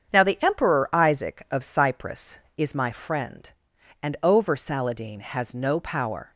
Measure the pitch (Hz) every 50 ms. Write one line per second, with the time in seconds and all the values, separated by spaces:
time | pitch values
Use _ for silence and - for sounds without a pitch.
0 | _ _ - 196 190 190 - - - 370 415 - 285 190 156 139 135 - - 170
1 | 165 156 151 131 101 80 - - - _ - 135 131 - - - 143 135 123 _
2 | - - - - - - - - _ _ _ - 156 143 - 143 127 120 117 -
3 | - - 160 147 127 - - - - - _ _ _ _ _ _ _ _ - _
4 | - 147 143 - - 175 202 226 208 - 147 135 - - 151 139 127 123 117 113
5 | 113 110 107 101 107 - - 131 123 - - 123 131 135 147 170 - - - 151
6 | 127 113 101 80 - - _